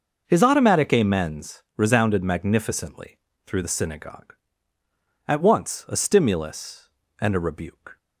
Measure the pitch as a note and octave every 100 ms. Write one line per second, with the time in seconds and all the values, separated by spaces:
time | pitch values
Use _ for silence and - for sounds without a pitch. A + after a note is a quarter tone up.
0 | _ _ _ E3+ B3 C#4+ A#3 E3+ C#3+ B2
1 | G2+ G2 E2 D2+ D2 - _ - G#2+ A#2+
2 | A2+ G2+ F#2 F2 G2+ A2 - - D2+ -
3 | - _ _ _ _ G2 F2 - E2 D2+
4 | - - _ _ _ _ _ _ _ _
5 | _ _ - D3 F#3 D#3+ F2 - - G#2
6 | - G#3 C3+ F2 D#2 - - - _ _
7 | _ _ G#2 F#2+ E2+ D2 E2 _ - -
8 | _ _